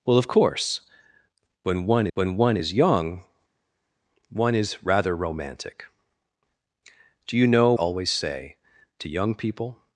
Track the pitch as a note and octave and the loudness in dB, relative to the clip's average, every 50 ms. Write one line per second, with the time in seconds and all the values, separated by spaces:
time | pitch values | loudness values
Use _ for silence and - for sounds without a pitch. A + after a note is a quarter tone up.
0 | _ B2+ A#2+ B2 B2+ - - G#3+ D#3+ F2+ C#2+ - - - - - _ _ _ _ | _ 4 2 2 2 2 2 2 2 2 0 -4 -6 -6 -8 -10 _ _ _ _
1 | _ _ _ _ _ _ _ _ _ _ _ _ _ F#2 F2+ F2+ F2+ G2 A#2 A#2 | _ _ _ _ _ _ _ _ _ _ _ _ _ -4 -2 -2 0 2 2 2
2 | A2 F2+ _ - F#2 F#2 F#2 F#2+ A#2 A#2+ A2+ F#2 D#2+ D#2+ F2+ A2+ D#3 F#3 C#3 F2+ | 2 0 _ -2 -2 -2 0 0 2 2 2 0 -4 -2 0 2 2 4 2 0
3 | D#2+ E2 F2+ F2+ - _ _ _ _ _ _ _ _ _ _ _ _ _ _ _ | 0 -4 -8 -12 -18 _ _ _ _ _ _ _ _ _ _ _ _ _ _ _
4 | _ _ _ _ _ _ - G#2+ A#2 A#2+ A#2 A2 G#2+ G2 - - - F2 F#2+ G2+ | _ _ _ _ _ _ -2 0 0 2 2 0 -2 -2 -6 -8 -2 0 0 2
5 | F#2 F#2 F2 E2+ F2+ E2 D#2+ D#2 D2 C#2 C2 - - - _ - - - _ _ | 2 0 -2 -2 -4 -6 -6 -6 -8 -10 -12 -12 -14 -16 _ -18 -20 -20 _ _
6 | _ _ _ _ _ _ _ _ _ _ _ _ _ _ _ _ _ - _ _ | _ _ _ _ _ _ _ _ _ _ _ _ _ _ _ _ _ -20 _ _
7 | _ _ _ _ _ - A#2 A#2+ B2 B2 A#2 A#2 A#2+ A#2+ A#2+ - E2+ F2 F2+ F#2 | _ _ _ _ _ -2 2 4 4 6 6 6 6 6 4 2 0 -2 -2 -4
8 | F#2 F2 - - - D#2 C#2+ C2 C2+ C#2+ - _ _ _ _ _ _ _ _ _ | -4 -4 -4 -4 -6 -6 -8 -8 -12 -16 -20 _ _ _ _ _ _ _ _ _
9 | - E2 D2+ F2+ G2 A2 A2 - - A2 G#2+ - A2+ B2 A#2+ _ _ _ _ | -12 -6 -4 -2 -2 -2 -2 -2 -4 -6 -6 -6 -10 -10 -10 _ _ _ _